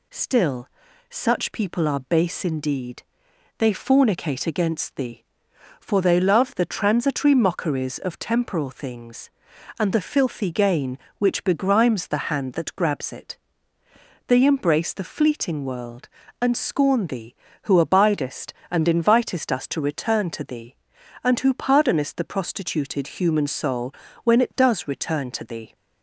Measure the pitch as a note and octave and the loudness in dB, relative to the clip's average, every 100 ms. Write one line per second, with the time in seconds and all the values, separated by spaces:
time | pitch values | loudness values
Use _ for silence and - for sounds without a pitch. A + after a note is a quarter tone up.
0 | _ - - B3+ E3 B2+ A#2+ _ _ _ | _ -12 0 2 2 -2 -10 _ _ _
1 | _ - - B3 - - G3 - D#3 C#3 | _ -4 -2 0 -2 -4 -4 0 0 0
2 | - D#3+ E3+ - F3+ D#3 D3 C#3 B2 B2 | 0 0 0 -2 -4 -2 -2 -4 -4 -12
3 | _ _ _ _ _ _ A3 F#3+ - C4+ | _ _ _ _ _ _ 0 0 2 4
4 | B3 F3+ E3 B2+ - D#3 E3 D#3 - - | 4 2 -4 -4 -4 0 -2 -2 -8 -6
5 | B2 A#2 _ _ _ _ - - - G3 | -8 -8 _ _ _ _ -20 -20 -2 2
6 | F3 F3 F#3+ G#3+ B3 - F3 - G3+ A#3 | 4 4 4 2 2 -2 -4 0 0 2
7 | C#4 - D4 C4+ G3 - E3 C3+ C3 - | 0 0 2 4 2 0 -2 -2 -2 -4
8 | F3+ - - A#3 A#3+ E3+ C3+ - C3+ A#2+ | -8 -8 -2 -2 0 -4 -4 -6 -10 -10
9 | A#2 A#2 - _ _ - - - G3+ F#3+ | -14 -16 -20 _ _ -20 -20 -4 0 0
10 | - C#4+ C4 - F#3 E3+ G3+ E3+ C3 B2+ | 0 0 0 0 -2 2 2 2 -2 -6
11 | _ _ G3+ - - E3 F#3+ G3+ A#3+ G#3+ | _ _ 0 0 -2 -2 2 4 4 0
12 | - D3 - D3 C3 C#3+ E3 - E3 C#3+ | -4 -6 -2 -4 -4 -6 -8 -2 -2 -2
13 | - A2+ - - _ _ _ _ _ - | -8 -12 -16 -20 _ _ _ _ _ -20
14 | _ _ - B3 C4+ C#4 F3 D#3 E3+ - | _ _ 2 4 6 4 4 2 0 -8
15 | F3+ - D#4 D4 - D3+ C3+ B2 A#2+ A#2+ | -10 0 2 2 -4 -4 -4 -6 -8 -12
16 | - _ - _ B3 A#3+ - - C#4 B3+ | -18 _ -20 _ -2 -2 -4 0 2 2
17 | F#3 B2 A2+ _ _ _ - F3+ D#3 F#3+ | 0 -6 -10 _ _ _ 2 4 6 4
18 | G#3+ G3+ B2+ - - _ _ F3 E3 E3+ | 4 2 -4 -6 -16 _ _ 0 2 2
19 | E3 A#3 A#3 F3+ - C3 - - C#3+ - | 4 4 2 -8 -4 -6 -4 -4 -4 -4
20 | - A3 F3+ - D3 A#2+ A#2 _ _ _ | -2 0 0 -6 -8 -10 -12 _ _ _
21 | - - B3+ B3 C4+ B3+ - C#4 D4+ E3 | -20 -4 0 2 0 0 2 2 4 0
22 | D3 - E3 G3 F3 - F3 D#3 C#3 C#3 | -2 -6 -6 -4 -6 -8 -4 -4 -4 -4
23 | C3+ - F3 D#3 D3 - C#3+ B2 B2 - | -6 -2 0 2 -2 -2 -2 -2 -6 -10
24 | - - - A#3 C4 - C4 G3+ - C#3 | -20 -4 2 2 2 2 2 2 -4 -6
25 | - D#3+ B2+ - B2+ A#2 A2 _ _ _ | -4 -4 -4 -8 -10 -10 -12 _ _ _